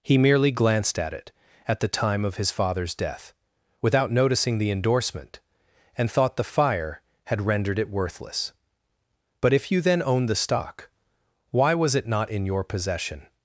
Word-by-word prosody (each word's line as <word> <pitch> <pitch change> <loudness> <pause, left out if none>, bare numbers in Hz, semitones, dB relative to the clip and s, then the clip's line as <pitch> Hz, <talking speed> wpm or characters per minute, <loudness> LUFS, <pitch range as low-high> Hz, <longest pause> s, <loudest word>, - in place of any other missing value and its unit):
He 140 - +4
merely 140 +1 +6
glanced 110 -4 +2
at - - -3
it - - -13 0.4
at - - -1
the - - +1
time 105 -1 0
of 95 -2 -4
his 100 -3 +1
father's 90 -3 -2
death, - - -7 0.5
without 120 +1 +2
noticing 125 -2 +3
the 105 -1 0
endorsement, 115 +5 -1 0.6
and 120 -2 0
thought 130 +2 +1
the - - -1
fire 120 - 0 0.2
had 105 - -3
rendered 100 -1 0
it 110 - -1
worthless. 95 -3 -4 0.9
But 125 - +3
if 140 +7 +2
you 185 - +4
then 180 -1 +3
owned 125 -2 +1
the 110 - 0
stock, - - -2 0.6
why 135 +6 +4
was 160 -4 +2
it 140 - 0
not 110 -1 -1
in 100 -3 -4
your 95 0 -2
possession?" 95 -3 -5
110 Hz, 170 wpm, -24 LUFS, 100-135 Hz, 0.9 s, merely